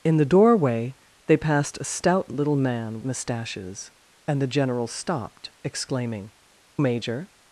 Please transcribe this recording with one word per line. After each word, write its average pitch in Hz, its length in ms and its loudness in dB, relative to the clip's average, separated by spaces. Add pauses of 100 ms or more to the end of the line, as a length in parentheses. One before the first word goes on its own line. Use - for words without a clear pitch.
In 160 140 4
the 151 80 6
doorway 139 680 4 (320)
they 160 100 6
passed 147 400 0
a - 60 -8
stout - 500 0
little 143 240 0
man 117 480 -2
moustaches, 117 840 -8 (380)
and 143 120 0
the 135 80 0
General 123 380 0
stopped, - 640 -8 (140)
exclaiming, 117 680 -6 (440)
"Major!" 123 540 -2 (220)